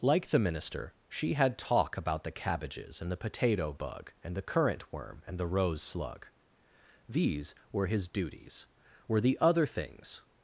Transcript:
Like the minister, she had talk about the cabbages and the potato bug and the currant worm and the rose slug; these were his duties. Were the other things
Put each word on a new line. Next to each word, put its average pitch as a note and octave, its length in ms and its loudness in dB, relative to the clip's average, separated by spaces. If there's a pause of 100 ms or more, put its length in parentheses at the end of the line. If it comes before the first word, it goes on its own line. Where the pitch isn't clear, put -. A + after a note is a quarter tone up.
Like D3+ 260 4
the D3 100 6
minister, - 560 0 (120)
she D#3 260 -2
had C3+ 260 2
talk G2+ 360 2
about D#2+ 280 -2
the D#2+ 80 -6
cabbages D2+ 680 -6
and F2+ 100 -2
the F2 60 -2
potato G2+ 540 0
bug - 420 -10 (100)
and F2+ 120 -6
the F#2+ 60 -2
currant A#2+ 500 0
worm A1 360 -10
and F#2 100 -6
the F2 80 0
rose F2 380 2
slug; - 420 -6 (840)
these F2+ 460 0 (180)
were G2 140 2
his F#2+ 220 0
duties. - 580 -4 (420)
Were A2 120 4
the B2+ 220 4
other E3 240 6
things - 560 -6 (220)